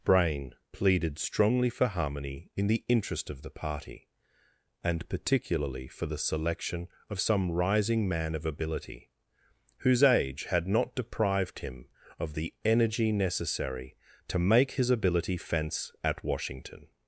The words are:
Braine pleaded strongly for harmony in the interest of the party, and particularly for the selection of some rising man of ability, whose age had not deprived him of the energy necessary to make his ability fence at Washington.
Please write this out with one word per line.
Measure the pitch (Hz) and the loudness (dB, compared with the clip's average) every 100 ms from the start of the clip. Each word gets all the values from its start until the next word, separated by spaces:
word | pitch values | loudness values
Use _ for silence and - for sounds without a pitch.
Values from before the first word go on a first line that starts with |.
Braine | - 92 85 73 65 - _ | 6 4 4 0 -6 -12 _
pleaded | - 98 92 80 71 | 0 4 4 2 -2
strongly | - - 107 123 123 | -6 2 2 4 0
for | - 120 | 0 0
harmony | 92 73 71 69 67 - | 0 -2 -2 -6 -8 -8
in | - 101 | -2 2
the | 113 - | 2 2
interest | 120 - 80 - | 0 0 -6 -6
of | 69 | -10
the | 78 | -10
party, | - 78 73 71 57 _ _ _ _ _ _ _ _ | -8 -6 -6 -8 -14 _ _ _ _ _ _ _ _
and | 87 85 - | -2 -2 -4
particularly | - - 131 - 80 71 65 65 | -6 0 -2 0 -2 -2 -4 -10
for | - | -6
the | 80 76 | -4 -4
selection | - 78 80 85 - 85 85 _ _ | -2 -2 -2 -4 -6 -6 -8 _ _
of | 98 | -6
some | - 101 90 | 0 2 2
rising | 85 90 107 104 113 98 | 2 2 2 2 0 2
man | 82 80 | 0 -2
of | 80 | -2
ability, | 78 73 80 78 - 58 _ _ _ _ _ _ _ _ | -4 -2 -4 -4 -6 -16 _ _ _ _ _ _ _ _
whose | 131 123 | 2 6
age | 135 113 69 67 | 6 6 2 -6
had | - 87 87 | -2 -2 2
not | 107 - | 0 0
deprived | - 117 - 104 98 92 - | -4 -6 0 2 2 -2 -4
him | 69 62 64 _ - - | -8 -8 -14 _ -20 -6
of | 82 | -6
the | 76 82 _ | -2 -6 _
energy | 107 113 113 107 110 | 0 2 2 2 0
necessary | 107 92 - 82 - 69 64 64 _ _ - - | 2 0 -2 -4 -4 -4 -4 -8 _ _ -20 -4
to | 87 | 0
make | 87 117 139 | 4 4 4
his | - 123 | 0 0
ability | 120 95 85 87 90 | 2 2 2 0 -6
fence | - 80 78 - - _ | -2 -2 -2 -6 -10 _
at | 78 76 | -4 -2
Washington. | 73 69 - 67 - - 78 _ | -4 -4 -4 -10 -12 -16 -18 _